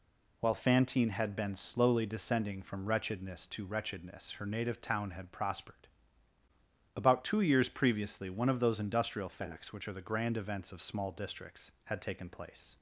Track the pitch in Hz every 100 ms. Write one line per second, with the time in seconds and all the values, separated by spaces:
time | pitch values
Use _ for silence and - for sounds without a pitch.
0 | _ _ _ _ 113 117 127 127 127 131
1 | 113 104 107 101 101 95 - - 123 117
2 | 110 107 - 117 104 95 - 98 98 110
3 | - 101 95 90 - - 95 107 - 92
4 | 87 - - - 101 110 117 110 - 107
5 | 101 90 90 - 101 - - - - _
6 | _ _ _ _ _ _ _ _ _ -
7 | 113 127 - 214 185 131 123 - 131 107
8 | 101 - 95 95 123 127 117 107 104 113
9 | 117 107 92 - 87 80 - 101 107 95
10 | 90 110 117 110 98 101 - 90 - 104
11 | 98 87 101 - 90 - - _ - 101
12 | - 92 87 - 85 - - -